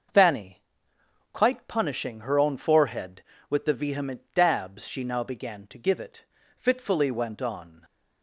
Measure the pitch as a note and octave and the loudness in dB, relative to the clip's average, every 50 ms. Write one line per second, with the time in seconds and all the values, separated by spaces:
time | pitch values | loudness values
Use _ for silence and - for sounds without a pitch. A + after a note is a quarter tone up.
0 | _ _ _ G3 F#3+ F3 D3 A2+ F#2+ F#2+ G2 _ _ _ _ _ _ _ _ _ | _ _ _ 6 6 6 4 0 -10 -14 -20 _ _ _ _ _ _ _ _ _
1 | _ _ _ _ _ _ - - G3+ B3 C4+ - _ - - A#3 G3+ D#3 C3 - | _ _ _ _ _ _ 0 2 2 2 2 -2 _ -6 -4 -2 -2 -2 -4 -4
2 | - C3 A2+ A2 G#2+ B2+ C#3+ C#3+ D3 D3+ C#3 B2+ - - D#3 D#3 D3 A#2 A#2 A2+ | -6 -6 -8 -8 -4 0 2 2 2 2 0 -4 0 4 4 4 4 4 0 -8
3 | F#2+ F#2 F#2 - _ _ - - _ _ C#3+ C#3+ - D3+ C#3 A#2 D3 D3 C#3 C#3+ | -10 -10 -14 -20 _ _ -20 -20 _ _ -4 -2 0 -2 -2 -2 -4 -4 -4 -4
4 | C#3+ C3+ C3 A#2 _ _ _ F3 F3+ E3+ C#3 G#2+ F#2+ F#2+ G2 - - - - C3 | -6 -6 -8 -10 _ _ _ 4 4 4 4 0 -4 -8 -14 -12 -10 -8 -6 -6
5 | B2+ B2 B2 B2 A#2 A#2 C3 A2 C3 A#2+ G#2+ G#2 G2+ _ - A#2+ A#2 F#3 F#3 B2 | -4 -4 -4 -4 -4 -4 -8 -8 -8 -10 -10 -12 -14 _ -18 -4 0 0 0 0
6 | G#2+ - - - _ _ _ _ _ _ _ _ - B3 B3 B3+ - - F#3+ D#3 | -4 -12 -12 -20 _ _ _ _ _ _ _ _ -2 -2 -2 0 -2 -2 2 2
7 | D3 C3+ B2 A2+ A#2+ A2+ G#2+ - C3 A#2+ G#2+ F2+ E2+ E2+ E2 E2 E2 _ _ _ | 2 0 0 -2 -4 -4 -4 -6 -6 -6 -6 -8 -14 -18 -20 -20 -20 _ _ _
8 | _ _ _ _ | _ _ _ _